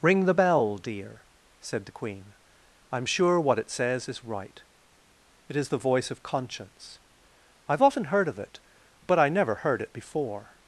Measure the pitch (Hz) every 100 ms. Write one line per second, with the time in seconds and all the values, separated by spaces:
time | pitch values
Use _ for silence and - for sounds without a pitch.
0 | 160 190 185 185 185 160 107 101 127 104
1 | 101 110 _ _ _ _ - 117 98 -
2 | 113 98 98 - _ _ _ _ _ 127
3 | 127 - 180 180 143 113 - - 123 127
4 | 123 117 113 104 95 - _ _ _ _
5 | _ _ _ _ - 143 135 135 131 127
6 | - 123 - 139 123 - 95 _ - -
7 | _ _ _ _ _ _ - 151 277 277
8 | 151 196 175 101 95 - _ _ _ _
9 | - 175 143 180 196 208 156 120 - -
10 | - 156 131 101 101 -